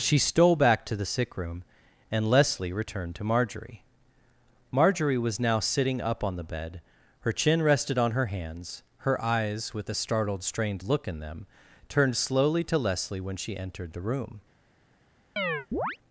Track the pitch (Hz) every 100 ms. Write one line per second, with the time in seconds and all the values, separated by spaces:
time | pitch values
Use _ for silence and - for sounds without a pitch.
0 | - 151 - - 175 160 131 110 - 104
1 | 98 - 123 - 85 85 - _ _ _
2 | _ 110 110 127 147 - 90 95 110 101
3 | 85 85 104 117 120 - - 120 _ _
4 | _ _ _ _ _ _ _ 127 170 190
5 | 151 127 117 107 120 110 - - 127 127
6 | 92 117 101 87 82 80 80 85 _ _
7 | _ _ 117 - 151 165 156 143 - 123
8 | 117 117 117 95 82 82 90 - _ _
9 | 135 131 117 117 107 107 - 107 104 104
10 | - 110 104 98 - - 107 98 95 143
11 | - 80 78 85 95 _ - - - 143
12 | 135 117 - 131 147 165 165 160 113 90
13 | - 95 95 95 - 92 92 - 87 82
14 | 95 135 - 104 _ _ _ _ _ _
15 | _ _ _ - 554 453 403 311 807 -
16 | _